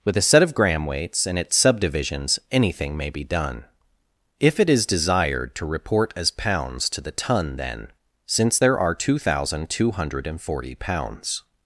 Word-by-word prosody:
With 105 0 -1
a - - +2
set 150 - +8
of 170 -6 +3
gram 80 -8 +2
weights 70 +7 -2
and 90 -1 -3
its 85 - 0
subdivisions 90 - +2
anything 85 - 0
may 75 -1 -6
be 75 0 -9
done. 75 -4 -5 0.7
If 150 +5 +4
it 210 - +4
is 125 -8 +4
desired 85 -6 0
to - - -6
report 110 +8 -1
as 85 -2 +1
pounds 65 0 -2
to - - -5
the - - -10
ton, 70 -6 -2
then, 65 -2 -8 0.4
since 115 +1 +3
there 130 0 +4
are 85 -2 +1
two 140 - 0
thousand 80 - -3
two 115 +5 0
hundred 70 -1 -6
forty 65 -8 -7
pounds. - - -5
85 Hz, 175 wpm, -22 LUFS, 70-110 Hz, 0.7 s, set